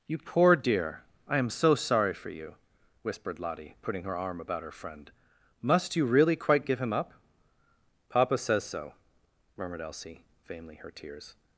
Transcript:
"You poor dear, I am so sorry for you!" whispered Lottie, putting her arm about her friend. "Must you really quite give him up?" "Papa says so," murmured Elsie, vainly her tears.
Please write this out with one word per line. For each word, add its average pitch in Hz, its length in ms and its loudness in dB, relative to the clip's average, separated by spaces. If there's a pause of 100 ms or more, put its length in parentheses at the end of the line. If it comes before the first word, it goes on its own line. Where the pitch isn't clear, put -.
"You 156 100 -4
poor 175 380 6
dear, 95 480 -2 (240)
I 143 100 0
am 123 120 0
so 156 280 4
sorry 107 380 2
for - 160 -12
you!" 80 260 -12 (460)
whispered 95 380 -8
Lottie, 80 420 -8
putting 95 240 -6
her 95 120 -4
arm 90 240 -6
about 82 220 -6
her 78 80 -12
friend. 76 400 -14 (500)
"Must 160 340 0
you 160 100 2
really 147 300 6
quite 147 300 2
give 127 140 -2
him 117 140 -2
up?" 139 200 -4 (960)
"Papa 127 280 4
says 107 260 0
so," 76 300 -10 (640)
murmured 87 240 -8
Elsie, 80 440 -12 (200)
vainly 82 320 -14
her - 140 -16
tears. 73 440 -16 (220)